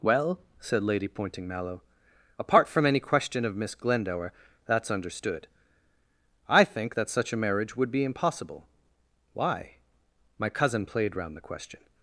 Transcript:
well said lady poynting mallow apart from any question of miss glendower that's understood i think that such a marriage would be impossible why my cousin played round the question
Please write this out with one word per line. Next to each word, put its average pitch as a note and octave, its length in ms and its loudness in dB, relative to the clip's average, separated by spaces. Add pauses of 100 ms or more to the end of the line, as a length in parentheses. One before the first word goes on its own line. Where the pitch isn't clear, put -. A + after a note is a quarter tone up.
well D3 380 2 (200)
said A2 240 -2
lady G#2 240 0
poynting F#2+ 400 -8
mallow F2+ 360 -8 (560)
apart - 280 6
from D#3 180 2
any C#3 140 4
question - 460 0
of G#2 100 -4
miss G#2 200 -6
glendower F#2 580 -2 (320)
that's A2+ 240 0
understood F2+ 580 -4 (1000)
i F#3 140 8
think A2+ 320 -2
that A2 160 0
such - 240 0
a A#2 40 -2
marriage G#2+ 380 0
would B2 160 0
be C3+ 120 0
impossible C3+ 640 -4 (680)
why C3 440 -4 (600)
my G#2+ 120 0
cousin A#2 360 0
played G#2 300 -2
round E2 200 -6
the D2+ 60 -14
question - 400 -12 (220)